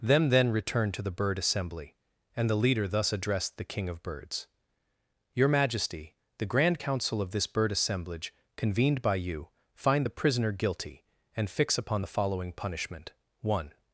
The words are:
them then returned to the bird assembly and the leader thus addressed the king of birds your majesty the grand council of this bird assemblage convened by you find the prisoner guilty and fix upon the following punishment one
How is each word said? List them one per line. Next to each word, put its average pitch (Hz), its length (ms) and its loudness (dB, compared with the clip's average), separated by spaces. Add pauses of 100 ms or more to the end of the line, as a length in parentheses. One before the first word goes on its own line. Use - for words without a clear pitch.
them 143 280 4
then 127 200 6
returned 107 460 0
to - 80 -6
the 98 80 -2
bird 98 260 0
assembly 85 580 -4 (400)
and 117 140 0
the 110 60 2
leader 110 320 2
thus 104 240 0
addressed 98 460 -2
the 104 80 -6
king 98 220 -4
of 85 140 -6
birds - 460 -8 (880)
your 131 140 4
majesty 117 680 0 (240)
the 110 60 -2
grand 147 340 2
council 127 440 -2
of 92 100 -4
this 104 160 -2
bird 107 260 0
assemblage 87 600 -4 (220)
convened 120 460 2
by 104 140 2
you 87 340 -4 (260)
find 139 320 2
the 101 60 -2
prisoner 120 400 0
guilty 95 540 -4 (300)
and 107 140 -2
fix - 300 0
upon 104 240 -2
the 95 100 -6
following 95 400 -2
punishment 85 640 -8 (280)
one 95 340 -2 (180)